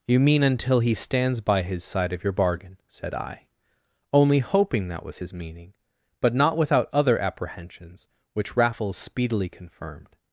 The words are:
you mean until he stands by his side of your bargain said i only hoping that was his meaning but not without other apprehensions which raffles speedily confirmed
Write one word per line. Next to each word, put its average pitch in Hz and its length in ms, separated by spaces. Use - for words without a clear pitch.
you 123 120
mean 147 240
until 131 360
he 117 160
stands 127 460
by 101 200
his 90 220
side 90 280
of 90 120
your 98 100
bargain 92 440
said - 260
i - 340
only 143 280
hoping 117 480
that 85 180
was - 140
his 90 160
meaning 85 420
but 117 120
not 147 240
without 143 360
other 135 260
apprehensions 87 880
which - 220
raffles 117 420
speedily 113 520
confirmed - 680